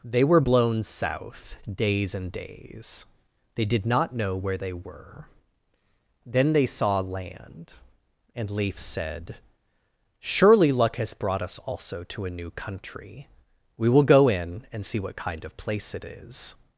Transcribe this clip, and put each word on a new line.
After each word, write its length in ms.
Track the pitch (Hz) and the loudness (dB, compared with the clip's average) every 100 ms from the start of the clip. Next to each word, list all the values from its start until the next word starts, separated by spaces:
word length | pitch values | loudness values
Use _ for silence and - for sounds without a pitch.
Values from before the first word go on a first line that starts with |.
They 200 | 120 120 | 0 2
were 180 | 139 170 | 6 6
blown 440 | 131 123 117 110 | 6 4 4 0
south 720 | 107 - 85 76 - - - - - | -2 -2 -4 -6 -12 -16 -16 -14 -10
days 420 | 98 107 101 101 | -2 0 2 0
and 160 | 98 92 | -4 -6
days. 720 | - - 101 - - - - - _ _ _ _ - | -10 -12 -16 -18 -10 -6 -6 -8 _ _ _ _ -4
They 80 | |
did 200 | 107 113 | 0 0
not 300 | 107 120 160 | 2 0 0
know 220 | 123 101 95 | -2 -4 -2
where 200 | 95 95 | -4 -4
they 160 | 95 | -6
were. 540 | 87 87 76 - - - _ _ _ _ _ _ _ _ _ | -8 -12 -16 -18 -20 -20 _ _ _ _ _ _ _ _ _
Then 280 | 127 127 143 | -2 2 4
they 140 | 156 127 | 4 2
saw 340 | - 107 98 | 2 0 0
land, 720 | 95 92 92 - - 151 165 - - _ _ _ _ | -2 -6 -8 -14 -18 -18 -20 -20 -20 _ _ _ _
and 160 | 120 104 | -8 -6
Leif 280 | 104 101 - | -2 -2 0
said: 580 | - - 80 80 82 - _ _ _ _ _ _ _ _ | -2 0 -4 -8 -12 -16 _ _ _ _ _ _ _ _
"Surely 500 | - - 196 226 156 | -2 6 8 8 6
luck 260 | 127 113 - | 4 2 2
has 180 | 110 | -4
brought 280 | - 101 95 | -2 -2 -2
us 160 | 92 - | -4 -8
also 440 | - - - 92 | -8 -6 -6 -6
to 200 | 90 - | -10 -6
a 60 | 92 | -6
new 200 | 87 85 | -6 -10
country. 800 | - - 95 - - 101 101 - _ _ _ _ - | -10 -10 -10 -12 -14 -16 -18 -20 _ _ _ _ -2
We 120 | 113 | 4
will 160 | 131 | 6
go 240 | 139 139 139 | 8 8 8
in 380 | 92 87 92 - | 4 -4 -10 -10
and 160 | 110 98 | -4 -2
see 120 | 110 | -2
what 180 | 95 - | -6 -6
kind 280 | - 82 | -8 -8
of 120 | 80 - | -12 -10
place 380 | - 107 - | -6 -4 -4
it 100 | 82 | -8
is." 500 | - 87 - 131 - - _ | -10 -16 -8 -2 -2 -4 _